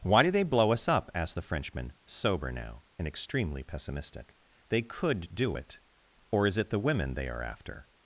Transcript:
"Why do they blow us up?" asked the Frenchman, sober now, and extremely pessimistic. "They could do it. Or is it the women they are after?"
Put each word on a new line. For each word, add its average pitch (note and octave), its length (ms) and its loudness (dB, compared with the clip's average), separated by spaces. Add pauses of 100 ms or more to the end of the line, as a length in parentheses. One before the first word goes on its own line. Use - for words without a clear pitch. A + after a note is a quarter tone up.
"Why G#2+ 200 8
do F3+ 80 4
they G3+ 120 2
blow A#2+ 280 6
us A#2+ 160 2
up?" - 260 2
asked E2 240 -2
the E2+ 60 -4
Frenchman, C2 520 -6 (120)
sober D#2 460 0
now, A1+ 320 -10 (140)
and E2 100 -4
extremely D2 560 -4
pessimistic. - 720 -10 (340)
"They A#2 120 0
could A2+ 540 -4
do G2 220 0
it. - 240 -10 (520)
Or G2+ 160 4
is G2 100 2
it A2 120 0
the G#2 100 0
women G2+ 360 0
they C2 140 -4
are A#1+ 140 -6
after?" A1+ 440 -12 (200)